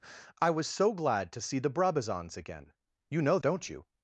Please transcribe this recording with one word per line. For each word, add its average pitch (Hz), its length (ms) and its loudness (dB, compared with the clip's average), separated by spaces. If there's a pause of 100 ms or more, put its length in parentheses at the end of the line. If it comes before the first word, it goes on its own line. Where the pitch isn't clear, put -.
(400)
"I 165 80 6
was 160 180 0
so 214 260 2
glad 120 400 0
to 117 80 -8
see 135 180 -4
the 135 100 0
Brabazons 120 680 0
again. 78 360 -14 (360)
You 156 120 -2
know 156 180 4
don't 160 300 0
you? 67 160 -12 (180)